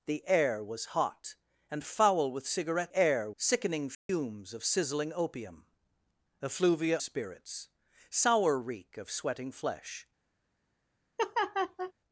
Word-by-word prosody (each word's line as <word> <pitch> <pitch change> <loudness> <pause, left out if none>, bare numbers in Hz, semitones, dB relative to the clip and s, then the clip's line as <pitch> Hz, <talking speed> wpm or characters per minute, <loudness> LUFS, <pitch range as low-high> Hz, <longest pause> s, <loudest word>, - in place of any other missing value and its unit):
The 150 0 -3
air 155 - +3
was 115 +2 -7
hot, - - -1 0.3
and 150 -1 -6
foul 190 -11 +4
with 135 +1 -7
cigarette 175 -1 -1
air, 150 - +3
sickening 175 - +1
fumes 120 - -5
of 115 0 -10
sizzling 150 - +1
opium, 110 - -5 0.8
effluvia 165 +2 +3
spirits, - - -7 0.4
sour 225 - +5
reek 120 -7 -10
of - - -11
sweating 130 +1 -3
flesh. 475 - -7
150 Hz, 105 wpm, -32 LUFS, 125-180 Hz, 0.8 s, sour